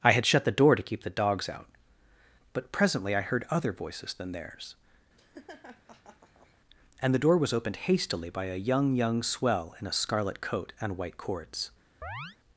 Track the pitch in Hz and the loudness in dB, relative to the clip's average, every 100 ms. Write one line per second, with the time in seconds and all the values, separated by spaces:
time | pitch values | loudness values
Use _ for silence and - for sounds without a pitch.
0 | 123 110 - 143 - 104 147 117 - 107 | 6 6 4 4 4 6 6 6 0 -8
1 | 101 90 104 98 - 73 - _ _ _ | -6 0 0 0 -4 -12 -16 _ _ _
2 | _ _ _ _ _ - - - 202 127 | _ _ _ _ _ -10 -8 0 0 2
3 | 98 101 98 123 - 165 143 92 80 - | 0 -2 0 -4 -2 -4 -2 -6 -10 -10
4 | - - 92 87 78 - - - _ _ | -12 -10 -10 -10 -12 -14 -18 -18 _ _
5 | _ _ _ 311 - 311 254 233 - - | _ _ _ -20 -20 -20 -20 -20 -20 -20
6 | 202 - - _ - _ _ - - - | -20 -20 -20 _ -20 _ _ -20 -20 -4
7 | 131 127 151 175 139 117 110 - - 185 | 2 4 4 4 4 0 -2 -4 0 0
8 | - 90 85 95 95 92 104 131 139 127 | 2 -4 -4 -6 -4 -4 0 2 2 2
9 | 117 117 113 - 127 98 82 - 98 - | 2 0 -2 0 2 2 -2 -10 -6 -4
10 | - 107 98 - - 101 - - 107 90 | -2 0 -2 -4 -4 -4 -6 -8 -6 -4
11 | 87 - - 90 78 - - _ _ _ | -6 -6 -6 -6 -6 -10 -10 _ _ _
12 | - 906 170 - _ | -10 -10 -12 -16 _